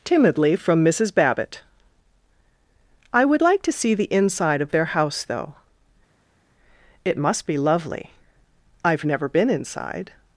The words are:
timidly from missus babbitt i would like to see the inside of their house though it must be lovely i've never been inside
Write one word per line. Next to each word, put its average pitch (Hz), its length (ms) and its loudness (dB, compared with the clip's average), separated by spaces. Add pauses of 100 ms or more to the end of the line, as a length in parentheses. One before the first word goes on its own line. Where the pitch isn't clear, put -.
timidly 170 520 2
from 165 280 0
missus 175 280 2
babbitt 131 500 0 (1500)
i 247 100 4
would 294 200 2
like 370 220 4
to 330 80 -2
see 220 220 0
the 208 180 -2
inside 185 500 0
of 147 100 -4
their 160 140 2
house 151 380 -2
though - 320 -8 (1500)
it 180 100 0
must 147 300 -2
be 156 100 -4
lovely 151 560 -2 (720)
i've 165 200 0
never 147 260 -2
been 196 180 2
inside - 640 -6 (240)